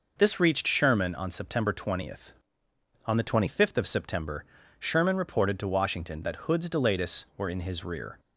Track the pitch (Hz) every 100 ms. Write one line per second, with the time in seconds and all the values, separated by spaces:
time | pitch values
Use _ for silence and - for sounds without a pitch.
0 | _ - 208 - 175 151 - - 139 113
1 | 90 78 92 - 98 120 107 98 - 92
2 | 76 - - - _ _ _ _ _ _
3 | - 113 113 113 98 - 208 - 101 104
4 | - 90 78 73 - - - _ - 160
5 | 180 190 180 - 98 98 98 95 95 87
6 | 85 78 87 - - 165 170 165 120 92
7 | 87 - - - 98 90 85 85 95 80
8 | 52 - _